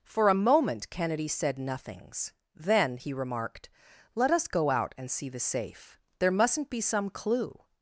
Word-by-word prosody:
For 215 -2 +3
a - - +7
moment 225 - +3
Kennedy 160 -3 -3
said 145 -2 -1
nothings. 130 0 -6 0.2
Then 175 - +3
he 135 +3 -7
remarked: 125 -4 -6 0.5
"Let 255 +5 +3
us 340 -1 +3
go 160 -5 +1
out 130 - 0
and 130 0 -7
see 140 - -2
the 125 -1 -10
safe. - - -3 0.2
There 185 0 +4
mustn't 245 +8 +3
be 240 -3 -4
some 205 -2 +1
clue. 230 +5 -3
175 Hz, 170 wpm, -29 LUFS, 135-220 Hz, 0.5 s, a